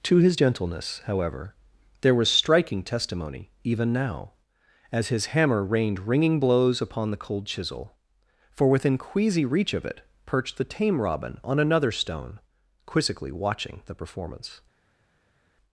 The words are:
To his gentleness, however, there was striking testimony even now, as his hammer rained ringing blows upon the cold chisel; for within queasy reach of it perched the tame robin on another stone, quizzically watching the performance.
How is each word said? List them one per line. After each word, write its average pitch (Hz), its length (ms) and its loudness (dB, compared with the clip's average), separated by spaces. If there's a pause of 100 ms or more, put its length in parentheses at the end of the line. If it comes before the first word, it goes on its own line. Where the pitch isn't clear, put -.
To 175 140 4
his 175 200 6
gentleness, 98 720 0
however, 87 480 -4 (480)
there 131 120 6
was 117 160 2
striking 156 540 2
testimony 87 640 -6 (140)
even 117 280 0
now, 120 400 -4 (600)
as 117 160 0
his 113 180 -2
hammer 131 380 2
rained 104 420 0
ringing 156 320 4
blows 127 420 4
upon 110 300 -4
the 104 60 -4
cold 101 300 -6
chisel; - 500 -10 (560)
for 139 160 2
within 135 280 2
queasy 196 480 0
reach 143 300 0
of 82 100 -4
it - 180 -8 (220)
perched - 320 -4
the - 60 -4
tame 202 380 -2
robin 78 420 -4
on 139 160 0
another 151 320 2
stone, 78 480 -8 (480)
quizzically - 460 -2
watching 98 540 -6
the 85 80 -12
performance. - 680 -12 (1120)